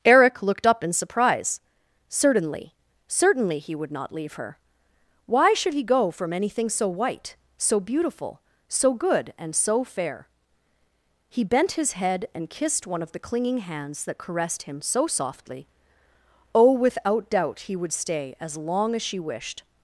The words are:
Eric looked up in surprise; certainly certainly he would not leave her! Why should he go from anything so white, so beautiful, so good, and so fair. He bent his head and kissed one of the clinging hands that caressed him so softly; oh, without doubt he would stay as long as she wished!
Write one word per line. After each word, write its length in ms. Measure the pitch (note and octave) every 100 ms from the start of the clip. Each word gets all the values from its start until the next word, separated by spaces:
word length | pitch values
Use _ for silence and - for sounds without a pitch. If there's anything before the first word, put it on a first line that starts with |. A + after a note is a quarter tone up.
Eric 360 | A#3+ B3+ B3+ -
looked 240 | G3 G3
up 180 | A3+ A3+
in 100 | E3
surprise; 640 | E3+ F3+ - B3 B2+ - - _ _ _ _ _
certainly 640 | - C#4+ A3+ D#3+ C#3+ - _ _ _ _
certainly 520 | - F4+ C4+ G3 D3+
he 160 | -
would 160 | D#3 D3+
not 200 | C#3 C#3
leave 220 | D#3+ D3+
her! 240 | - A2+ - _ _ _ _ _ _ -
Why 260 | A#3+ F4
should 220 | A4 F#4
he 80 | D4
go 260 | A3 B3+ F#3+
from 240 | - F3
anything 360 | F3 G#3 - A3+
so 180 | - G#3
white, 480 | F3 B3+ - - - _
so 240 | _ - G#3
beautiful, 640 | F3+ C#4 E4+ - B2+ - _ _ _
so 280 | - C4
good, 360 | A#3+ F4 G3+ B2 -
and 180 | E3
so 280 | D#3 - A3+
fair. 440 | B3+ - E3 B2+ - _ _ _ _ _ _ _ _ _ _
He 140 | -
bent 300 | G3 B3 F4+
his 180 | - D4+
head 360 | F3+ F#3 F#3 G3
and 160 | E3 D#3+
kissed 380 | - D4+ - G3
one 160 | F3
of 80 | E3
the 80 | -
clinging 400 | - A#3+ B3 B3+
hands 480 | F3 D3+ C#3+ D3 -
that 100 | -
caressed 460 | - E3+ E3+ -
him 180 | - C#3+
so 260 | - A#3+ D#4+
softly; 640 | - C3 - - C3 C#3+ _ _ _ _ _ _ _ _
oh, 180 | A3+ A#3+
without 560 | C4 B3 - G3 G#3+ G3+
doubt 380 | G3+ D3+ - -
he 80 | F#3
would 160 | F3
stay 440 | - - D#3 C3+ -
as 160 | D#3+ D#3
long 400 | D#3 F#3 A3 A3+
as 60 |
she 180 | - F#3+
wished! 440 | D#3 A2+ - - _ _